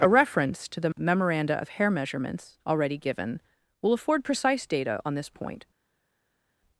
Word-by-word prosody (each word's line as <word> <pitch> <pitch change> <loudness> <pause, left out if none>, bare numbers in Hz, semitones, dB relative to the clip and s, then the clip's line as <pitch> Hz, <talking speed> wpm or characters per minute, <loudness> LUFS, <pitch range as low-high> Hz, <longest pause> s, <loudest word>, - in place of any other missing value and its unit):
A 185 - +9
reference 235 - +4
to 175 - -8
the 165 -1 +1
memoranda 165 -4 +2
of 145 - -9
hair 205 0 +2
measurements 135 -6 -4
already 145 -2 +1
given 135 -3 -4 0.4
will 210 +4 +5
afford 305 +5 +1
precise 265 -1 +1
data 135 -7 -1
on 150 - -2
this 145 +1 -5
point. - - -11
165 Hz, 150 wpm, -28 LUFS, 145-215 Hz, 0.4 s, A